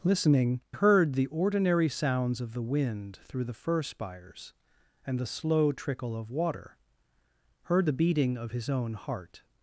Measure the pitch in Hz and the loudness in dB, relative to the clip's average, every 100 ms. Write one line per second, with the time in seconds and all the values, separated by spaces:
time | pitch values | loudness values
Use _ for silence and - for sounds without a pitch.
0 | 170 196 156 139 120 123 _ - 202 202 | 0 2 4 4 4 -2 _ 2 6 6
1 | 160 131 131 160 190 202 190 170 160 - | 4 0 -2 0 0 2 2 4 2 0
2 | 143 127 123 120 117 120 117 147 131 104 | 0 0 0 -2 -4 -6 -2 0 0 -4
3 | 101 95 - 127 120 117 - 165 147 - | -8 -14 -10 -6 -6 -6 -2 -2 -4 -10
4 | 98 90 90 - - _ _ _ _ _ | -10 -10 -18 -18 -20 _ _ _ _ _
5 | - 127 123 - 160 156 151 135 - 131 | -6 -4 -4 -6 0 2 2 0 -6 -6
6 | 123 113 110 135 170 - - _ _ _ | -6 -6 -6 -2 -2 -4 -14 _ _ _
7 | _ _ _ _ _ _ - 180 170 135 | _ _ _ _ _ _ 0 2 2 2
8 | 170 151 127 123 117 120 113 135 117 110 | 2 4 2 0 -4 -4 -2 -2 -2 -6
9 | - 110 85 - _ _ | -6 -6 -8 -20 _ _